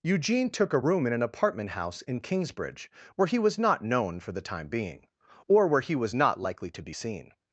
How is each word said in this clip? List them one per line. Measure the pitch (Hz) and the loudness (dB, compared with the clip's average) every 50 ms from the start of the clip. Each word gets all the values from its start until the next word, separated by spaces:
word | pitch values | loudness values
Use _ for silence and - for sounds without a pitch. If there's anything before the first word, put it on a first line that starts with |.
| - | 2
Eugene | 160 196 180 139 - 233 254 254 247 | 2 0 0 2 0 0 0 0 -2
took | - - 202 - - | 0 0 0 2 2
a | |
room | 131 123 151 190 185 131 | 2 2 2 2 2 2
in | 120 | 2
an | 120 117 | 2 2
apartment | 120 117 - - - 208 - 107 104 98 | 0 -2 0 0 0 0 0 -2 -8 -6
house | 92 101 85 87 - - | -4 -4 -6 -6 -6 -10
in | - - 127 120 | -8 -6 -6 -6
Kingsbridge, | - - 185 190 175 143 - - 85 67 - - - - _ - - - _ | -4 -2 -2 -2 -2 -4 -6 -6 -8 -8 -8 -12 -18 -18 _ -20 -20 -12 _
where | - 190 | 0 2
he | 160 247 240 | 2 2 2
was | 214 214 214 214 | 2 2 2 2
not | 226 214 - - | 2 2 2 0
known | - 113 123 127 110 90 85 87 | 0 0 2 2 2 0 -4 -8
for | - - | -10 -8
the | 87 95 | -8 -8
time | 90 - 95 85 78 73 | -8 -6 -8 -8 -8 -6
being, | 113 117 107 87 69 - _ _ _ _ _ _ - - _ - | -4 -4 -4 -6 -8 -14 _ _ _ _ _ _ -20 -20 _ 4
or | 196 214 202 | 6 6 6
where | 170 147 135 | 6 4 2
he | 131 - 160 | 2 2 -2
was | 135 117 104 | 0 0 0
not | 104 127 147 123 - - | 2 2 2 2 2 0
likely | 95 92 90 - - 87 | -4 -6 -6 -6 -10 -10
to | - - | -10 -12
be | 80 90 | -12 -12
seen. | 92 - - 113 107 82 62 64 _ _ _ _ | -12 -8 -8 -8 -8 -8 -12 -16 _ _ _ _